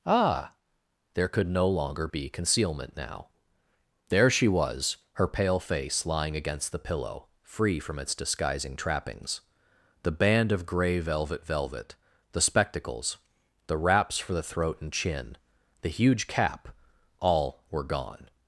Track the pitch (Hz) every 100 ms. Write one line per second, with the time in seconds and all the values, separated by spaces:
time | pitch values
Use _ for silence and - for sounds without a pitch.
0 | 175 226 196 80 73 _ _ _ _ _
1 | _ - 87 - 90 90 92 90 71 73
2 | 78 78 69 - 85 - 95 71 64 -
3 | 65 - - _ _ _ _ _ _ _
4 | _ 92 127 - 117 90 67 62 - -
5 | _ - 92 - 95 92 - 82 67 -
6 | 85 78 76 76 73 76 - - - 73
7 | 58 - - _ _ - 107 82 - 73
8 | 69 - - - 76 69 69 67 - 76
9 | - 50 - - _ _ _ _ _ _
10 | - 78 101 110 110 101 87 90 90 90
11 | 82 76 76 82 - 76 69 62 - -
12 | _ _ _ - - 110 104 - - 58
13 | - - _ _ _ _ - 78 87 98
14 | 101 - - 87 - - 82 - 78 -
15 | 95 71 58 - _ _ _ _ - 82
16 | 127 117 - - 101 - - - _ _
17 | _ _ 90 82 67 - _ 78 67 73
18 | 57 - 67 _